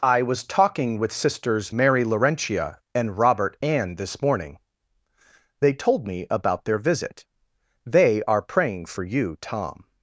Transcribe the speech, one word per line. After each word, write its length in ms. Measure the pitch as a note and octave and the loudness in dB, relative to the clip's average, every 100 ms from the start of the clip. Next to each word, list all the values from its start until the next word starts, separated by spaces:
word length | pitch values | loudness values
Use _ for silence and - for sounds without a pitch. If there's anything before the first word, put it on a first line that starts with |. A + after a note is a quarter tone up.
"I 200 | C3 B2 | 4 2
was 200 | B2+ B2+ | 2 -4
talking 540 | - - G3 - B2 A2 | -2 2 2 2 -2 0
with 140 | A2 | -2
Sisters 640 | - D3 - B2 A2 G2+ | 0 -2 -2 -2 -2 -2
Mary 320 | A2 C3+ B2+ | 2 2 4
Laurentia 760 | A2+ A2 C3 D#3 - F#2+ D2+ - _ | 2 2 2 0 -2 -2 -4 -8 _
and 240 | B2 A2+ F#2+ | -4 -2 2
Robert 380 | A#2+ G#2+ G2 - | 2 4 0 -2
Ann 360 | D3 D3 F#2+ F2 | -2 -2 -2 -6
this 260 | G2 - | -8 -2
morning. 360 | C#3 A#2 D2+ D#2 _ _ _ _ _ _ _ _ _ _ | 0 0 -4 -14 _ _ _ _ _ _ _ _ _ _
They 140 | C#3+ | 2
told 340 | C#3 - B3 G#2 | 2 0 0 -2
me 180 | F2+ F2 | -8 -2
about 320 | G#2 G2 F2+ | -2 0 -2
their 160 | - G#2+ | -2 0
visit. 460 | C3 E3+ - - _ _ _ _ _ _ | 0 -2 -4 -12 _ _ _ _ _ _
They 380 | - D#3+ D3 G#2+ | 0 4 4 4
are 180 | A2 G#2 | 0 0
praying 440 | - - D3+ F#2 | 2 0 0 -4
for 180 | E2+ - | -10 -8
you, 340 | F2+ B2+ G2+ D#2 | -4 -2 -2 -6
Tom." 460 | - A2 E2+ - - _ | -8 -6 -8 -10 -20 _